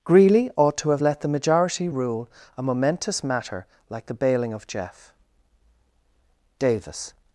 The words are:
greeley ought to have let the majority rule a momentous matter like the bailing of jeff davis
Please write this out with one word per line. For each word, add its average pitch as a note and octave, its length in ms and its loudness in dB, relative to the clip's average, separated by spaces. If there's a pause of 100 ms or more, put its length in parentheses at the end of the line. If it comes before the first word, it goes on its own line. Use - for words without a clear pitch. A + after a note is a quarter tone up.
greeley G3 520 6
ought D3 220 2
to D3+ 120 -4
have D3 140 0
let D3 200 0
the D#3 60 -4
majority E3 640 0
rule B2 420 -4 (280)
a C3 40 -8
momentous C3+ 600 -2
matter A#2+ 420 -6 (240)
like A2+ 160 -12
the B2+ 80 -10
bailing A#2+ 400 -2
of G#2 140 -14
jeff - 460 -12 (1500)
davis A#2 560 -4 (180)